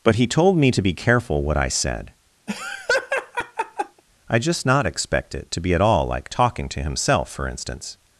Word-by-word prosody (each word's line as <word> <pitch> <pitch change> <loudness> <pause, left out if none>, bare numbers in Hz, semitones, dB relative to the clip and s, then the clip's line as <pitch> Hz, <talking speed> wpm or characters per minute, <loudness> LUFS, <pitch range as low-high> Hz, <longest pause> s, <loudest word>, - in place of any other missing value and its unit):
But 115 - +5
he 120 +1 +3
told 175 - +4
me 135 -5 +6
to - - +1
be 95 -2 +2
careful 90 -5 +1
what 75 +1 -1
I 70 -2 +1
said; - - -2 2.2
I 115 - +3
just 170 +3 -1
not 135 +2 +4
expect - - -2
it - - -10
to 85 - -2
be 90 0 +1
at - - +1
all 65 - +4
like 65 +2 -6
talking 115 - 0
to 70 - -6
himself, 70 -4 0
for 65 - -6
instance. 65 -1 -9
95 Hz, 185 wpm, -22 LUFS, -, 2.2 s, me